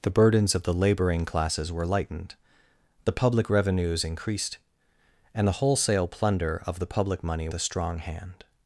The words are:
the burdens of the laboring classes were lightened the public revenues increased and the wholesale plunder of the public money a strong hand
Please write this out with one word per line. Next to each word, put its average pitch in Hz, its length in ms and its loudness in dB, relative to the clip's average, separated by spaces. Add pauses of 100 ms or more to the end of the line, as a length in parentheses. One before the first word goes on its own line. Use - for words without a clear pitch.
the 101 80 0
burdens 110 440 6
of 90 100 -2
the 90 100 0
laboring 90 520 2
classes 80 480 -2
were 85 120 -2
lightened 90 500 -4 (680)
the - 80 0
public 120 380 0
revenues 92 560 2
increased 90 520 -6 (760)
and 107 120 2
the 98 140 2
wholesale 113 480 2
plunder 87 580 0
of 90 140 -6
the 87 60 -2
public 95 360 -2
money 80 320 -4
a 85 60 -6
strong 85 400 -4
hand 85 440 -12 (240)